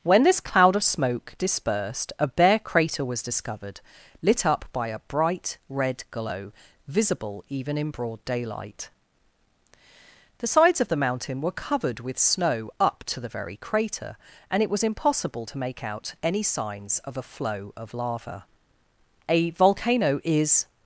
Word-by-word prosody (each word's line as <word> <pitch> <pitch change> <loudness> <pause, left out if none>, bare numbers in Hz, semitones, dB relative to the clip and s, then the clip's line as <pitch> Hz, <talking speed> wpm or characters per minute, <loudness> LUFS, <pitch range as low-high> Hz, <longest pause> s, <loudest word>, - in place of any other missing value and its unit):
When 190 +8 +7
this 370 +4 +6
cloud 185 -1 +6
of 205 - +2
smoke 130 - 0
dispersed, 110 - -2
a 150 - +2
bare 175 - +6
crater 160 -8 +1
was 125 -2 -3
discovered, 110 -4 -5 0.4
lit - - +4
up - - +2
by 120 -3 -2
a 110 -1 -7
bright 160 +5 -1
red 130 -2 -2
glow, 100 -4 -7 0.4
visible 125 - -1
even 140 +2 -4
in 150 +1 -3
broad 120 -4 -6
daylight. 110 -4 -6 1.5
The 235 - -3
sides 325 +7 +6
of 250 - +2
the 165 - 0
mountain 130 -1 -2
were 170 +3 -1
covered 225 - -3
with 130 +1 -8
snow 140 - +3
up - - +2
to - - -3
the - - -7
very - - -9
crater, 215 - -3 0.3
and 195 +3 +2
it 215 - -1
was 205 +2 0
impossible 220 - -1
to 110 - -11
make 125 -2 -6
out 105 -1 -7
any 195 +6 0
signs 100 - -1
of 140 -1 -11
a 130 - -5
flow 100 -4 -7
of 115 +1 -12
lava. 120 -1 -6 0.8
A 165 +1 +3
volcano 195 - +3
is 155 -1 +4
140 Hz, 155 wpm, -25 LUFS, 115-185 Hz, 1.5 s, When